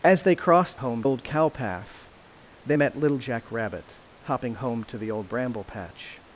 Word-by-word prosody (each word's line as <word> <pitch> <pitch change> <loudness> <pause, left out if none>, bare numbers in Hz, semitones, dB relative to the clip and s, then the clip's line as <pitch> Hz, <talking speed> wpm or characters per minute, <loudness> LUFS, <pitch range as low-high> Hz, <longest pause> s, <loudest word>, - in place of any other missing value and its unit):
As 180 +2 +7
they 185 -3 +6
crossed 175 +1 +4
home 115 -3 -4
Old 135 -2 +1
Cow 155 +2 +2
Path - - -8 0.6
they 150 0 +3
met 145 -2 +3
Little 145 -1 +2
Jack 120 -4 -6
Rabbit 115 -2 -6 0.2
hopping 120 -2 -3
home 115 -1 -4
to 120 - -11
the 110 +1 -6
Old 110 -3 -5
Bramble 120 -4 -4
Patch. - - -13
125 Hz, 180 wpm, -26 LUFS, 115-150 Hz, 0.6 s, As